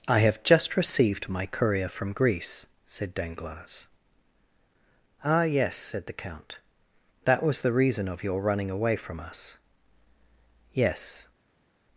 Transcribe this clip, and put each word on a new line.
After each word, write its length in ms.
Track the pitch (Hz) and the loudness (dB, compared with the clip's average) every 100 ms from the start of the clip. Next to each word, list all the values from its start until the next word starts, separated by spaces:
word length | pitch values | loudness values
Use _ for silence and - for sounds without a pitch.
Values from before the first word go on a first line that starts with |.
| - | 4
"I 120 | 117 | 4
have 240 | 110 - | 4 2
just 320 | - 160 - | 6 6 6
received 540 | - - - 113 98 - | 0 0 4 4 2 -4
my 160 | 95 | -4
courier 420 | 95 - 113 98 92 | -4 0 0 2 -2
from 260 | - 101 | -4 -6
Greece," 520 | 101 131 87 - - - _ _ | 0 0 0 -6 -10 -12 _ _
said 260 | - 98 | -8 -6
Danglars. 720 | 92 85 82 82 80 - - - _ _ _ _ _ _ _ _ _ _ _ _ _ | -6 -8 -8 -10 -12 -14 -18 -18 _ _ _ _ _ _ _ _ _ _ _ _ _
"Ah, 200 | 147 165 | 0 2
yes," 320 | 165 143 104 | 4 2 0
said 320 | - - 101 85 | -2 -6 -6 -8
the 60 | |
count; 460 | - 95 78 - - _ _ _ _ _ _ | -10 -10 -12 -16 -20 _ _ _ _ _ _
"that 180 | - 127 | 2 2
was 200 | 160 131 | 2 0
the 120 | 127 | 0
reason 360 | 120 131 110 95 | 4 2 2 -4
of 160 | 87 | -4
your 180 | 101 95 | -4 0
running 280 | 104 101 98 | 0 0 -2
away 260 | 95 113 110 | -2 0 -2
from 240 | - 80 | -4 -10
us." 380 | 80 - - - _ _ _ _ _ _ _ _ _ _ _ | -10 -12 -12 -14 _ _ _ _ _ _ _ _ _ _ _
"Yes." 560 | 135 107 - - - - _ _ _ _ _ _ | 0 0 0 -6 -8 -10 _ _ _ _ _ _